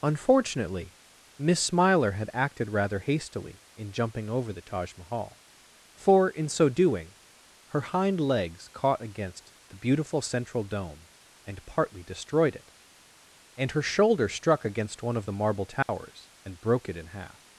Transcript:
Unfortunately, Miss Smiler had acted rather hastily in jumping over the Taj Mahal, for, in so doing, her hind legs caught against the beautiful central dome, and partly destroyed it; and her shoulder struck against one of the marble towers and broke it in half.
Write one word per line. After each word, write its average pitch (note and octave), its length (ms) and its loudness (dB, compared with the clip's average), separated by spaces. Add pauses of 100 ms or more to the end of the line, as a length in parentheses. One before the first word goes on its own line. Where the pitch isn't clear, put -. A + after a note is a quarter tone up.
Unfortunately, C#3+ 920 0 (420)
Miss E3 220 2
Smiler F3 540 4
had G#2+ 200 -6
acted A#2+ 380 -2
rather G2+ 280 0
hastily - 680 -4 (120)
in G#2+ 160 -10
jumping A2+ 380 -4
over A#2 240 -4
the G2+ 100 -10
Taj F2+ 340 -6
Mahal, G#2 460 -10 (540)
for, F#3+ 340 6
in D#3 180 -4
so D3+ 220 4
doing, A#2 460 2 (500)
her D3 140 -2
hind F#3+ 400 0
legs G#2+ 480 0
caught - 340 0
against G2+ 520 -10 (160)
the G2+ 60 -18
beautiful C#3 460 0
central B2 400 -4
dome, F#2 460 -8 (400)
and G2 180 -12
partly G2 380 -4
destroyed D3 500 0
it; - 160 -16 (840)
and C3 160 -2
her D3+ 100 0
shoulder G3+ 460 4
struck - 360 2
against G#2 380 -4
one A#2+ 140 -2
of G#2 100 -4
the G#2 80 -6
marble G2+ 340 0
towers - 640 -4 (140)
and F#2 160 -12
broke A#2 300 0
it F2 80 -8
in E2+ 100 -12
half. - 520 -16